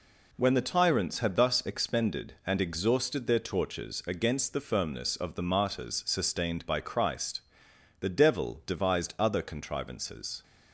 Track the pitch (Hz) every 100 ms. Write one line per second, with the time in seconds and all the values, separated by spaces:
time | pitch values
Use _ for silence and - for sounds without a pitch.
0 | _ - _ - 127 131 127 180 180 131
1 | 90 - 113 92 123 - - - - 117
2 | 110 71 57 - - 95 90 82 101 123
3 | - 143 117 117 - 95 78 - 55 -
4 | - 87 113 135 - 143 - 104 82 64
5 | 62 - 87 80 90 95 98 - 60 -
6 | - - 87 - 85 85 - 78 - 123
7 | 98 64 - - _ _ - - _ _
8 | 98 92 156 104 62 62 - 82 92 90
9 | 82 - 110 101 - 76 - 71 62 62
10 | - 53 - - - _ _